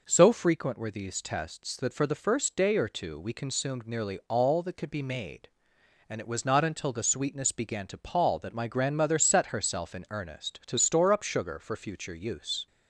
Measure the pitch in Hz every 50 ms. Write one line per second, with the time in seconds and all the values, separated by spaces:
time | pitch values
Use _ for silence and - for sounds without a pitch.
0 | _ - - - 170 220 233 - - 175 165 - - 131 113 - 113 110 101 104
1 | 98 95 - - - - - 85 80 82 - - _ - - - 135 123 - -
2 | 151 139 147 - - 196 233 285 - - _ - 185 202 220 190 123 - - -
3 | - 82 76 76 82 110 120 - 143 135 - - - 139 131 127 107 113 117 117
4 | 107 101 95 - _ _ 110 120 123 135 151 170 175 180 - - - 147 - 147
5 | 135 131 127 127 104 78 65 - - _ _ _ _ _ _ _ _ _ _ _
6 | _ _ 110 110 107 110 117 113 - 131 131 143 156 160 156 - - 147 113 117
7 | 104 - - 131 139 139 - 139 131 - - - 117 - 110 104 95 - - 90
8 | - - - 175 170 127 87 80 - 98 - 113 117 113 - 127 131 139 147 151
9 | 156 147 160 156 - - - 185 - - - 107 - - - 90 85 - - 92
10 | 87 _ 107 107 95 80 73 - - - - - - - - 135 - - - 160
11 | 175 190 208 202 - - - 131 92 82 76 78 - - 110 - - 110 95 -
12 | - - 87 82 90 113 95 73 - - - - - _ _ _ _